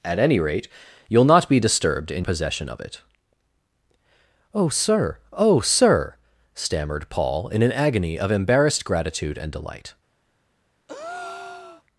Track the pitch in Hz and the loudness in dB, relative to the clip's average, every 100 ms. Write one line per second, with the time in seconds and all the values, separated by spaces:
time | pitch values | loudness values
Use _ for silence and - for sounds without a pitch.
0 | 87 90 139 113 76 80 - - - - | -4 0 2 2 0 -4 -8 -20 -20 -20
1 | _ 113 135 170 - 131 107 - 85 71 | _ 4 6 6 6 2 2 0 0 -2
2 | 76 78 92 80 73 - 71 58 - - | -6 -6 -4 -2 -4 -4 -10 -10 -16 -18
3 | _ _ _ _ _ _ _ _ _ _ | _ _ _ _ _ _ _ _ _ _
4 | _ _ _ _ _ 214 170 - - 214 | _ _ _ _ _ -2 0 0 0 2
5 | 98 - _ - 220 156 - - 240 98 | 0 -4 _ 0 4 4 2 4 6 4
6 | 69 - _ _ _ - - 82 76 73 | 0 -12 _ _ _ -10 -6 -4 -4 -6
7 | - - 67 71 113 107 120 123 147 110 | -6 -2 -2 -2 -4 0 2 2 0 0
8 | 85 82 95 104 95 131 147 - - 85 | -2 -4 0 0 2 2 2 0 -2 -2
9 | 80 - 76 73 78 - - - - _ | -2 -6 -8 -6 -8 -8 -12 -14 -18 _
10 | _ _ _ _ _ _ _ _ _ 523 | _ _ _ _ _ _ _ _ _ -16
11 | 640 719 698 679 392 349 339 330 _ | -14 -12 -14 -14 -16 -18 -20 -20 _